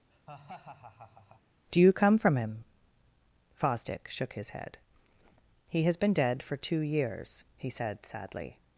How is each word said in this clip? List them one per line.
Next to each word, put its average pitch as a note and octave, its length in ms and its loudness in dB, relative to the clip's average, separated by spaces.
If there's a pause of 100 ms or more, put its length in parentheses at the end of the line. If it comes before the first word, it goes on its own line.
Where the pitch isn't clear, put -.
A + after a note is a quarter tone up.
(1700)
Do F3 100 6
you F#3 120 10
come G#3 260 4
from D3+ 180 4
him?" A2 280 -4 (880)
Fosdick - 540 -4
shook - 260 -6
his G#2 160 -8
head. - 260 -12 (880)
"He E3 180 0
has E3+ 120 2
been G#3 160 2
dead C3 300 2
for C#3+ 140 -6
two D#3+ 240 -2
years," C#3+ 640 -2 (120)
he C3+ 140 -6
said, G#2+ 340 -6
sadly. F#2+ 540 -10 (180)